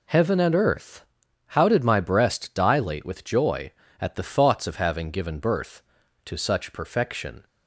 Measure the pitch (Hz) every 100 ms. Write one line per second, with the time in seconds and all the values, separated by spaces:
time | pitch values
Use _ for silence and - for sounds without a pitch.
0 | _ 160 170 185 175 170 208 78 - -
1 | _ _ _ _ _ 147 190 208 120 104
2 | 87 98 120 - - - 95 143 98 76
3 | - - - 113 147 67 78 _ _ _
4 | 92 - - - 139 - - - 87 82
5 | 80 95 85 78 113 87 - - _ _
6 | _ _ - - - 95 - - 82 120
7 | 120 - 71 58 _ _